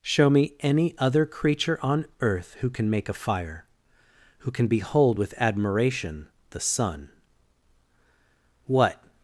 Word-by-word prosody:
Show 145 -2 +4
me 140 +1 +4
any 150 +4 +1
other 135 +4 +3
creature 150 +1 -1
on 145 +4 0 0.2
earth 95 -8 -2
who 130 - -1
can 115 -4 -3
make 105 -1 -2
a - - -3
fire 85 -7 -5 0.8
who - - -6
can 120 - 0
behold 115 +2 +2
with 105 -2 -3
admiration 105 - -1 0.2
the - - -11
sun. 70 -1 -1 1.6
What! 130 -2 +2
120 Hz, 130 wpm, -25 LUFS, 100-145 Hz, 1.6 s, Show